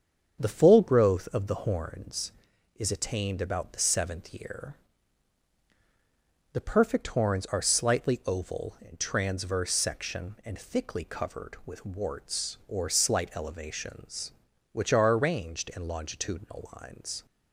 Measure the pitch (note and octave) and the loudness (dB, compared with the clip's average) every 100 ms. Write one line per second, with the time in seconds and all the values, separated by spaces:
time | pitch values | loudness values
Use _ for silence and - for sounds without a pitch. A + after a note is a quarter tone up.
0 | _ _ _ - A2 - D#3+ A3+ F#3 B2 | _ _ _ -6 -4 8 10 10 10 6
1 | G#2 F2+ - A#2+ G2+ G2 - F2+ E2 - | 8 4 -2 -4 -2 -2 0 -2 -4 -10
2 | - - - - _ _ _ _ G#2 G2+ | -10 -8 -10 -12 _ _ _ _ -4 -2
3 | - A2+ G2 F#2+ F#2 F2+ - - - - | -2 -2 -2 -2 -2 -4 -4 0 2 2
4 | E2+ E2+ - - - - - - _ _ | -2 -6 -12 -14 -10 -10 -10 -14 _ _
5 | _ _ _ _ _ _ _ _ _ _ | _ _ _ _ _ _ _ _ _ _
6 | _ _ _ _ _ B2 - G#3 A3+ - | _ _ _ _ _ -8 0 2 4 0
7 | - B2 G#2+ F#2+ - F#2+ - - A#2+ A#2+ | -2 0 2 2 -2 -2 0 0 2 2
8 | - B2 - F#2 F2+ - - - - - | 0 -2 -2 -4 -4 -8 -8 -12 -20 -8
9 | - A2 G2 F#2+ F#2 F#2+ F2+ - - - | -4 -2 -2 -4 -2 -2 0 0 -2 -4
10 | - G2 F#2 G#2 - F#2+ - C4 - - | -8 -8 -10 -12 -12 -12 -4 -4 -4 -8
11 | D#2+ - - - - - - - G#2 F#2+ | -8 -6 -6 -6 -14 -14 -14 -12 -10 -4
12 | F#2+ C#2+ - - - - - G2+ E2 - | -6 -6 -8 -6 -6 -10 -8 -4 0 2
13 | - G2+ F2 F#2 D#2 E2 D#2 - - - | 4 2 0 -6 -8 -8 -10 -8 -10 -14
14 | - - - _ _ _ _ - - A#2+ | -14 -12 -12 _ _ _ _ -4 2 6
15 | A2 A2+ D3 D#3 E2 E2 - - E2+ D#2+ | 6 6 2 -2 -6 -8 -8 -6 -6 -6
16 | D#2+ - - E2+ G#2 - - - - - | -8 -8 -6 -6 -8 -14 -14 -16 -16 -14
17 | - - _ _ _ | -12 -12 _ _ _